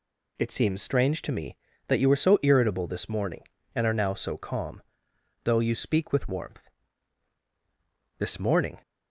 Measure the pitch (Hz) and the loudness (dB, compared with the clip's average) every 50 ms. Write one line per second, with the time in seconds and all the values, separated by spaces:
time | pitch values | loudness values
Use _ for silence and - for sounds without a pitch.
0 | _ _ _ _ _ _ _ - 117 - - - 123 101 95 95 - - - 127 | _ _ _ _ _ _ _ -6 -4 -4 0 0 2 2 2 -2 -4 0 2 2
1 | 127 139 156 - - - 131 95 78 64 - _ _ _ _ _ _ - 135 - | 2 2 0 -2 -4 -4 -4 -4 -6 -8 -12 _ _ _ _ _ _ -2 0 2
2 | 135 135 139 - - 185 202 - - 139 143 131 117 110 92 92 90 82 90 - | 4 4 4 4 4 4 4 4 6 4 4 6 4 2 0 -2 -4 -4 -4 -8
3 | - - 110 107 101 92 82 - - _ _ _ _ _ _ - 117 113 110 113 | -6 -4 -4 -4 -2 -4 -6 -10 -16 _ _ _ _ _ _ -2 0 0 0 0
4 | 101 98 98 - - - 78 - - - 131 113 90 76 65 - - _ _ _ | 0 -2 -2 -2 -4 -6 -6 -6 -6 -6 -6 -6 -6 -6 -10 -14 -20 _ _ _
5 | _ _ _ _ _ _ _ _ _ 120 117 113 117 113 117 - - - - 160 | _ _ _ _ _ _ _ _ _ 0 2 2 2 2 0 -2 -2 0 -2 -2
6 | 156 - - 135 - - 92 90 60 - - - _ _ _ _ _ _ _ _ | 0 0 -2 -2 0 -2 -4 -6 -6 -10 -14 -20 _ _ _ _ _ _ _ _
7 | _ _ _ _ _ _ _ _ _ _ _ _ _ _ _ _ _ _ _ _ | _ _ _ _ _ _ _ _ _ _ _ _ _ _ _ _ _ _ _ _
8 | _ _ _ _ 101 - - - 95 110 151 175 131 76 - - _ _ _ _ | _ _ _ _ -4 -4 -2 -2 0 0 0 0 0 -2 -8 -12 _ _ _ _
9 | _ _ | _ _